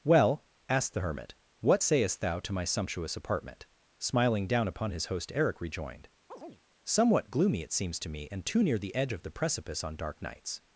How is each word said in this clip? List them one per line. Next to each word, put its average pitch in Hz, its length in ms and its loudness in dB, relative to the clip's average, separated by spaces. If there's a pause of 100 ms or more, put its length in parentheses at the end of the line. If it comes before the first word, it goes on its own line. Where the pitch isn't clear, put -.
"Well," 143 400 6 (240)
asked 131 280 0
the 98 60 0
hermit, 78 340 -4 (240)
"what 156 240 4
sayest 120 400 2
thou 87 200 0
to - 120 -6
my 92 100 0
sumptuous 90 540 -4
apartment?" - 500 -6 (320)
Smiling 117 480 2
down 117 220 2
upon 110 240 -4
his 85 140 -6
host - 280 -6
Eric 139 260 0
rejoined: 76 460 -8 (760)
"Somewhat 220 480 2
gloomy 131 300 2
it 71 100 -8
seems 87 280 -4
to - 100 -6
me 76 240 -6
and 95 120 -6
too - 160 2
near 139 200 4
the 92 160 -6
edge 127 180 -2
of 90 120 -6
the 82 80 -8
precipice - 520 -4
on 78 140 -6
dark 76 240 -6
nights. - 400 -10 (160)